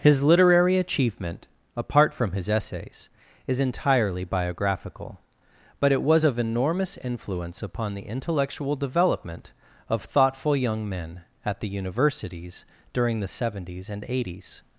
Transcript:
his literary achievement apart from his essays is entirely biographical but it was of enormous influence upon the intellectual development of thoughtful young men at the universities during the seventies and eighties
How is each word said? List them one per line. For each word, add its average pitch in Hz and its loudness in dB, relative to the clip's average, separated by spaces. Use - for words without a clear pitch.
his 143 6
literary 180 6
achievement 113 -2
apart 147 4
from 104 -2
his 92 -4
essays 98 -4
is 127 0
entirely 123 2
biographical 95 -2
but 139 4
it 131 2
was 156 4
of 127 2
enormous 131 -2
influence 92 -6
upon 104 -6
the 98 -8
intellectual 139 -2
development 135 -2
of 113 0
thoughtful 139 2
young 110 0
men 87 -6
at 101 -2
the 110 -4
universities 95 -2
during 120 0
the 101 -2
seventies 92 -6
and 101 -8
eighties 95 -6